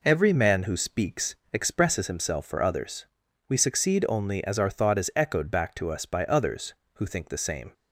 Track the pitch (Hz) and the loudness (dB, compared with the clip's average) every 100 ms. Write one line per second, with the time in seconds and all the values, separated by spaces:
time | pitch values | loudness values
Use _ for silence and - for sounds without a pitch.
0 | - 156 208 165 104 95 95 90 - - | 4 4 4 6 4 4 0 -4 -4 -2
1 | 98 - - - _ 110 - - 170 - | -2 -2 -8 -8 _ -4 -4 2 2 2
2 | 95 87 - 78 - - 92 78 - - | -4 -4 -2 -4 -4 0 0 0 -6 -12
3 | - _ _ _ _ 131 135 - 190 190 | -16 _ _ _ _ 0 0 0 0 2
4 | - 110 101 98 - 101 98 - 107 101 | 2 0 0 -2 -2 0 0 2 2 2
5 | 92 - 151 - 76 90 82 - 85 78 | 0 0 0 -2 0 -2 -2 -6 -6 -4
6 | - 87 87 156 82 52 - - _ _ | -4 -4 2 2 2 -4 -12 -16 _ _
7 | 104 92 76 - - 73 58 _ _ | -4 -4 -6 -6 -4 -6 -10 _ _